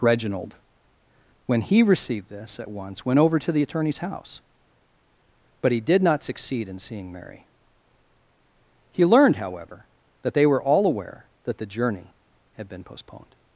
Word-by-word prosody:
Reginald 115 -6 0 0.9
when 120 -2 +1
he 215 - +5
received 125 - 0
this 105 +1 -14
at - - -11
once 95 -2 -12
went 130 +2 +3
over 160 +1 +5
to 160 - -3
the 150 -2 +1
attorney's 155 0 -2
house, - - -10 1.2
but 130 - +1
he 120 -1 0
did 175 - +3
not 160 -5 +2
succeed 115 -6 -6
in 95 0 -12
seeing 100 -3 -10
Mary. 90 0 -17 1.4
He 175 - +3
learned, 255 +9 +7
however, 90 -4 -11 0.3
that - - -4
they 145 0 +5
were 140 -3 +3
all 150 +9 +3
aware 105 - -4 0.2
that - - -6
the 110 - -8
journey 110 -1 -5 0.4
had - - -14
been - - -14
postponed. - - -20
120 Hz, 155 wpm, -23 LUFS, 100-155 Hz, 1.4 s, learned